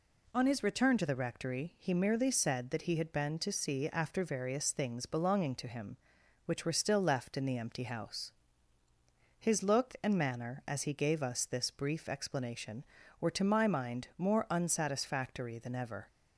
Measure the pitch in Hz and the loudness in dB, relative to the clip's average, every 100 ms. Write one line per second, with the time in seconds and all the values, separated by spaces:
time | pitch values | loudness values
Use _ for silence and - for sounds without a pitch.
0 | _ _ - 247 262 277 208 - 262 240 | _ _ -4 2 2 2 0 4 4 4
1 | 151 127 123 - 131 127 160 _ - 175 | 2 0 -2 -4 -4 -4 -6 _ 0 2
2 | 196 226 262 - 160 127 123 156 - 160 | 4 4 2 2 2 0 0 -2 0 0
3 | 160 147 147 160 - - - 135 151 165 | 0 0 0 -2 -2 -2 -2 0 0 -2
4 | 156 196 175 135 127 139 - - 131 120 | -2 -2 -2 -2 -2 -2 -2 -2 -4 -4
5 | - 160 180 202 151 123 123 120 101 123 | -4 0 2 2 2 -2 -6 -8 -10 -14
6 | _ _ _ _ - 170 170 160 - 208 | _ _ _ _ -4 -2 0 0 4 4
7 | 180 131 - 143 135 123 113 - 117 117 | 4 2 0 -2 0 -2 -4 -6 -6 -6
8 | 98 - - _ _ _ _ _ _ _ | -6 -10 -10 _ _ _ _ _ _ _
9 | _ _ _ _ - 208 196 220 254 - | _ _ _ _ 2 2 6 4 4 -4
10 | 208 196 139 123 120 139 - 143 - 135 | 0 2 2 0 -6 -8 -6 -4 -2 0
11 | 147 160 131 120 - 123 - - 139 156 | 2 2 0 -2 -2 -2 -4 -2 -2 -2
12 | - 143 - 139 123 117 - 110 - - | -6 -8 -4 -4 -4 -6 -8 -10 -12 -20
13 | - - 170 - 196 214 220 147 123 120 | -20 -4 -4 0 2 4 4 2 -2 -6
14 | - - 185 220 - 170 175 - 151 135 | -8 -4 2 2 2 0 0 0 0 -2
15 | - 139 127 - 120 117 123 123 120 101 | -2 -2 -4 -6 -8 -8 -6 -4 -4 -8
16 | - _ _ | -12 _ _